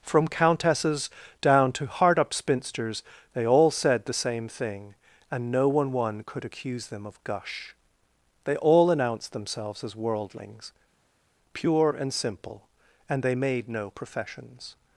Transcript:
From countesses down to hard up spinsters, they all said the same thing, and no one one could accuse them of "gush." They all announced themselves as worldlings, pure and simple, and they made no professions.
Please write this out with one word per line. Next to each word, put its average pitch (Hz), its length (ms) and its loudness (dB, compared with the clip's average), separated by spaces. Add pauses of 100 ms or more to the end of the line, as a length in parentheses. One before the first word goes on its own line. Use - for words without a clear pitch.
From 156 240 2
countesses 160 800 2 (320)
down 139 320 6
to - 120 -6
hard 175 320 4
up 156 160 0
spinsters, 120 680 -4 (300)
they 120 120 -2
all 143 260 6
said 127 340 2
the 127 80 -6
same 117 340 -4
thing, 101 480 -8 (340)
and 120 220 -6
no 131 160 4
one 139 240 2
one 110 340 -4
could 143 180 -10
accuse 123 440 -10
them 104 180 -12
of - 180 -16
"gush." - 520 -10 (680)
They 143 120 0
all 170 320 6
announced 123 420 -2
themselves 107 520 -8
as 107 120 -10
worldlings, 107 800 -6 (800)
pure 156 400 2
and 135 180 -6
simple, 107 520 -8 (440)
and 139 140 -2
they 127 100 0
made 127 340 -2
no 110 220 -6
professions. - 840 -12 (220)